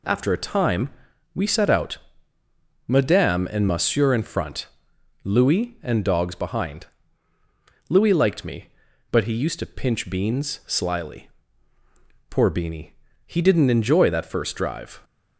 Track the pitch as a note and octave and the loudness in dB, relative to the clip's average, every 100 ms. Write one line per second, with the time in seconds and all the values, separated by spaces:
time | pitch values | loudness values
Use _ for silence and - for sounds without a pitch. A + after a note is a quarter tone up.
0 | - G2+ G#2 F2+ - G3+ D#3+ F2+ C#3 - | -4 -4 -2 -2 -2 0 0 0 -2 -8
1 | - _ _ D3+ G3+ - G3 F#2+ D2+ - | -20 _ _ -6 -2 0 2 2 0 -10
2 | - - _ _ _ _ _ _ - C3 | -16 -20 _ _ _ _ _ _ 0 0
3 | C3 F#3 C#3 F2+ F#2 G#2+ G2+ E2+ - C#3+ | 4 2 2 0 -2 0 0 0 -2 0
4 | C#3 B2 G#2+ F#2+ D#2 - - _ _ _ | 0 0 -2 -4 -6 -10 -16 _ _ _
5 | _ _ F#2+ A2 B2+ F#3 A#3+ - C3+ A2+ | _ _ 0 2 4 2 -2 -8 -4 -2
6 | G2 F2 F2+ - F2 A#2+ D#2+ D2+ - _ | 0 0 -2 -4 -6 -4 -6 -10 -18 _
7 | _ _ _ _ _ _ _ _ _ F3+ | _ _ _ _ _ _ _ _ _ 2
8 | G#3+ F3 A2 - E2 D2+ - _ _ _ | 4 4 2 0 -10 -12 -14 _ _ _
9 | _ A#2 G#2 A2+ D#3 - G#2 - C3 A2+ | _ 0 0 -2 -2 -4 -8 -4 -2 -2
10 | - F#2 G#2 B2+ D3 - - - F2 F2 | -4 -2 -2 -2 -4 -10 -8 -4 -2 -4
11 | D#2 - - _ _ _ _ _ _ _ | -6 -14 -20 _ _ _ _ _ _ _
12 | _ _ _ - A2 E2+ E2+ D#2+ - _ | _ _ _ 2 2 2 -4 -8 -12 _
13 | _ _ _ E3+ F3 E3 C3+ A#2 A2 E3 | _ _ _ 0 2 4 4 4 4 4
14 | A#2+ E2 - F2+ D2 - E2+ A1+ A1+ - | 4 2 -4 -6 -6 -4 -6 -6 -14 -18
15 | _ _ _ | _ _ _